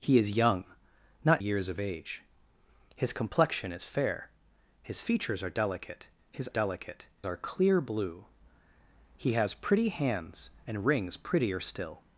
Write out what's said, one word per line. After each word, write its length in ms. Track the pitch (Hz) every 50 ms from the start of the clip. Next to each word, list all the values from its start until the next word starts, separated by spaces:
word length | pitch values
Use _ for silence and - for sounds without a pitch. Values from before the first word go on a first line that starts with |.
"He 160 | - - 135
is 180 | 120 107 104 101
young 300 | 113 113 117 101 90 - - - _ _ _ _ _ - _ - _ -
not 200 | 156 165
years 300 | - 98 104 101 101 92
of 120 | 92 87 92
age. 440 | 101 101 90 80 73 - - - - _ _ _ - _ _ _ _ _ - _ - _ -
His 180 | - 135 120 -
complexion 580 | - 117 107 - - 160 - - - - 92
is 120 | 87 90 -
fair; 480 | - - 143 139 107 87 - - - _ _ _ _ _ _ _ _ _ _
his 200 | - - - -
features 420 | - - 233 220 - - 104 90 98
are 60 | 90
delicate, 600 | 87 113 110 101 92 87 - - 87 - - - _ _ _ _
his 180 | - - 127 -
delicate 600 | - 110 107 98 92 - - - - _ - - _ _ -
are 120 | 95 90
clear 440 | - - - - - 185 196 196 180
blue. 460 | 143 - 107 107 101 87 80 92 104 - _ _ - - _ _ _ _ _ _ _ _ _ - - _ -
He 160 | - - 135
has 220 | 113 117 107 101 -
pretty 340 | - - - 202 214 233 220
hands, 600 | - - 143 131 110 90 80 87 - - - - - - -
and 180 | - 110 104 98
rings 320 | 127 151 123 95 87 -
prettier 420 | - - - - 165 127 104 92 90
still. 440 | - - - - 90 78 78 - _ _ _